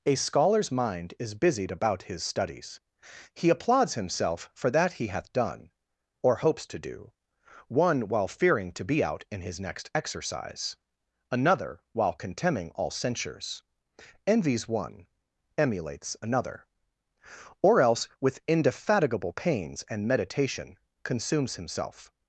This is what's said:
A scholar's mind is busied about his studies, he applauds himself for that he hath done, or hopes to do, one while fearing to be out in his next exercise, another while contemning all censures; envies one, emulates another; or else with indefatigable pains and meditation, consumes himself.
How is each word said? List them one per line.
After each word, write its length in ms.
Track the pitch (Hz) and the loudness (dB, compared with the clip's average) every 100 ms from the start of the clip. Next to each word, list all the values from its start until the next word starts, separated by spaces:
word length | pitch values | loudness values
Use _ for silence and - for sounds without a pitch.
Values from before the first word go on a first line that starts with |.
A 120 | - | 2
scholar's 560 | 135 - 143 170 220 196 | 2 2 4 4 4 2
mind 420 | 127 123 90 87 - | 0 0 -2 -8 -8
is 160 | 117 | -10
busied 340 | 104 175 104 92 | 2 2 2 -4
about 400 | 80 113 95 - | 0 0 0 -6
his 140 | 87 | -8
studies, 560 | - - 90 64 - - _ _ - - - | -4 -2 -4 -6 -16 -20 _ _ -20 -20 -20
he 160 | - 165 | 0 2
applauds 420 | 202 - 262 208 | 2 4 4 4
himself 560 | 123 92 - 92 85 - | 0 -4 -2 -2 -2 -8
for 160 | - 131 | -2 0
that 220 | 143 180 | 2 0
he 140 | - 110 | -2 -4
hath 240 | 92 - | -4 -4
done, 380 | 127 107 57 - _ _ _ _ _ | -2 -2 -4 -16 _ _ _ _ _
or 140 | 127 117 | 2 4
hopes 280 | 160 151 - | 2 0 -8
to 120 | - | -10
do, 340 | 67 60 107 _ _ _ _ - - | -10 -12 -16 _ _ _ _ -20 -2
one 400 | 120 175 143 101 | 2 2 2 0
while 200 | 110 95 | 0 -2
fearing 440 | - 180 131 90 | 2 2 2 -2
to 140 | - | -8
be 180 | 98 147 | -2 0
out 220 | 82 78 - | 0 -4 -10
in 120 | 101 | -10
his 180 | 90 87 | -8 -8
next 320 | 92 - - | -8 -8 -6
exercise, 840 | 156 - 85 - 71 - - - - _ _ _ _ _ | -4 -4 -8 -8 -8 -10 -10 -10 -10 _ _ _ _ _
another 520 | 123 147 165 73 80 _ | 0 2 2 -2 -12 _
while 200 | 110 98 | 0 0
contemning 580 | - 95 87 175 123 82 | 0 -10 -2 -2 -2 -4
all 180 | - 78 | -4 -4
censures; 720 | - 127 117 - 62 - - _ _ _ - - _ - | -2 -4 -4 -8 -10 -12 -14 _ _ _ -20 -20 _ 2
envies 440 | 226 160 117 - | 2 2 0 -2
one, 360 | 110 69 52 - _ _ _ _ - | -4 -4 -10 -20 _ _ _ _ 0
emulates 580 | 147 95 78 71 - - | 0 0 -6 -10 -12 -10
another; 440 | 110 123 101 - _ _ _ _ _ _ - - - - | -2 -2 -2 -10 _ _ _ _ _ _ -20 -20 -20 4
or 200 | 180 220 | 6 8
else 260 | 120 117 - _ | 6 4 -2 _
with 180 | 135 - - | 0 0 0
indefatigable 840 | 165 135 - - 208 143 107 87 | 4 4 2 2 4 4 0 -4
pains 500 | - 175 123 76 - - | -2 0 0 -4 -10 -8
and 180 | 107 107 | -4 0
meditation, 680 | 127 95 - 139 - 67 - _ _ | 0 0 0 -2 -2 -10 -16 _ _
consumes 520 | - 123 - 156 131 - | -4 -4 0 0 -2 -6
himself. 540 | 82 - - - - _ | -8 -6 -6 -10 -20 _